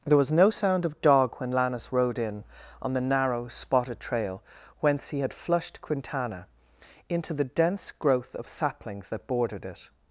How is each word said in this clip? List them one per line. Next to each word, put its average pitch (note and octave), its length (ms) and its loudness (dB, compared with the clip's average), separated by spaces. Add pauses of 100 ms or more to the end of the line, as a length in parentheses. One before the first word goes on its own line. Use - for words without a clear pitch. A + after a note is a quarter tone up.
There D3 140 4
was C#3 140 4
no F3 180 6
sound F#3 380 0
of D3+ 160 -6
dog C3+ 340 6
when B2+ 160 -6
Lannis B2+ 400 0
rode B2 260 2
in G#2+ 260 -4 (380)
on C3 120 -4
the B2+ 80 0
narrow, C3 460 0
spotted B2 520 0
trail G2+ 420 -2 (380)
whence C#3+ 300 2
he C#3 100 -2
had C3+ 140 -2
flushed - 480 -4
Quintana B2+ 640 -6 (640)
into E3+ 240 -2
the C#3+ 100 0
dense E3 480 0
growth C3 420 0
of - 140 -10
saplings G#2+ 600 -4
that - 200 -8
bordered A2+ 380 -2
it. F2+ 240 -12 (220)